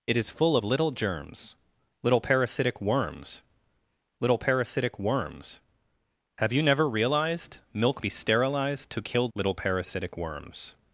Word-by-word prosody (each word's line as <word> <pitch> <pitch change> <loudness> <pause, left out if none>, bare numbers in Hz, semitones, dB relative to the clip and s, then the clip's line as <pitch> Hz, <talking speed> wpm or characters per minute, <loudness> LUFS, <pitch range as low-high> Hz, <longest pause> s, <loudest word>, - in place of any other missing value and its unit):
It 115 - +3
is 115 - 0
full 160 0 +3
of - - +4
little 145 +9 +2
germs, 95 - -5 0.5
Little 120 0 +4
parasitic 130 -1 +1
worms - - -2 0.8
Little 120 -1 +3
parasitic 130 -3 0
worms. - - -4 0.8
Have 110 +1 +1
you 140 +5 +3
never 150 +1 +5
realized 150 +9 0 0.2
Milk 120 +5 +1
be 105 - -1
sterilized, 135 +6 +1
To - - -5
kill 120 0 0
Little 95 -1 0
parasitic 95 -1 -3
worms?" 80 -4 -8
120 Hz, 130 wpm, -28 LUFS, 105-140 Hz, 0.8 s, never